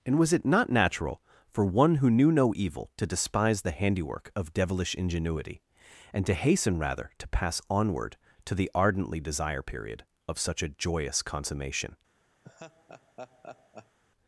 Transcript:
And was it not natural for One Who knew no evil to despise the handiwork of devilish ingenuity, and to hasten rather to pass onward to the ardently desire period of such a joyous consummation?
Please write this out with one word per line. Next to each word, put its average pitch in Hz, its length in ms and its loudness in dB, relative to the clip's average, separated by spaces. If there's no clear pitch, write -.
And 135 120 2
was 165 160 4
it 165 120 0
not 170 240 2
natural 87 520 0
for 107 160 0
One 127 300 6
Who 135 140 4
knew 131 220 6
no 131 240 4
evil 78 420 -4
to - 80 -2
despise 101 560 0
the 90 100 -2
handiwork 90 640 -2
of 87 180 -4
devilish 92 420 0
ingenuity, 82 680 -4
and 98 120 0
to 101 80 2
hasten 107 460 2
rather 65 400 -4
to - 80 -14
pass - 420 -2
onward 95 480 -2
to - 100 -4
the 92 180 0
ardently 92 460 0
desire 76 420 -4
period 55 420 -12
of 82 120 -8
such - 240 -4
a 80 60 -4
joyous 76 520 -4
consummation? - 760 -8